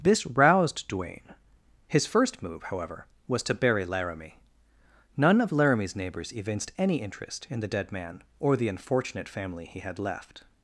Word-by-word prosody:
This 205 +2 +5
roused 165 +1 +6
Duane. 95 -4 -8 0.5
His 145 -2 +3
first 250 +4 +2
move, 80 -4 -10
however, - - -8 0.2
was - - -1
to - - 0
bury 115 -7 +2
Laramie. 90 -4 -6 0.8
None 175 - +7
of 230 -6 +1
Laramie's 130 - +3
neighbors 90 -4 -7
evinced 105 -3 -5
any 190 -3 +2
interest 105 -9 -8
in 115 - -5
the 105 - -4
dead 100 0 -4
man 90 -2 -10 0.2
or 140 -2 +4
the 120 -3 -1
unfortunate 130 +8 -3
family 90 -5 -8
he 95 - -13
had 95 -2 -9
left. - - -7
105 Hz, 165 wpm, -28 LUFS, 95-145 Hz, 0.8 s, None